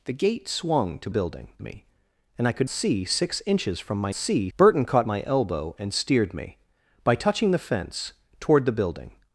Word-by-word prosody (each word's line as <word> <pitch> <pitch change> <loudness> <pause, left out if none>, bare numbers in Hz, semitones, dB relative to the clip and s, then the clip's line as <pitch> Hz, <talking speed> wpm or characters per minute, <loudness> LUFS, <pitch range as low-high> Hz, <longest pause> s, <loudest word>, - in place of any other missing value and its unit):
The 130 - -5
gate 200 - -1
swung 150 - -1
to - - -9
building - - -5
me, - - -14 0.5
and 120 - 0
I 120 - +2
could 130 +2 -1
see 95 -7 -1
six 175 - 0
inches 180 - 0
from 105 - -5
my 100 -1 -3
see. 95 -1 -1
Burton 180 - +7
caught 120 -3 +3
my 105 -2 -3
elbow 95 - -1
and 100 -1 -7
steered 115 - +2
me, - - -11 0.5
by 120 - +4
touching 210 - +1
the 175 - +2
fence, - - -5 0.3
toward 145 -4 +4
the 130 - +2
building. 95 - -4
120 Hz, 185 wpm, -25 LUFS, 100-165 Hz, 0.5 s, Burton